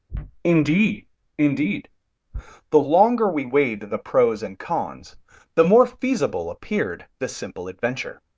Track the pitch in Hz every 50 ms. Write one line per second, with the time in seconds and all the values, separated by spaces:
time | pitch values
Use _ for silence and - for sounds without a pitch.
0 | _ _ - - - - _ - _ 170 170 160 143 147 160 190 220 185 104 -
1 | - _ _ _ _ _ _ - 147 147 139 - 151 196 - - - _ _ _
2 | _ _ _ _ _ _ - - - - - - _ _ - 151 131 135 156 180
3 | 208 233 247 226 226 196 165 147 131 123 123 143 143 123 110 101 104 101 107 104
4 | - - - 131 123 117 110 101 110 95 95 _ - - 170 143 104 78 67 65
5 | - - - - _ _ _ _ _ _ _ 165 165 175 202 240 247 247 - _
6 | - 254 262 214 - - 95 90 82 82 - _ - - 214 202 135 95 85 82
7 | - _ _ _ 131 113 - - 117 98 - 92 87 92 92 _ - 120 127 123
8 | - - - _ _ _ _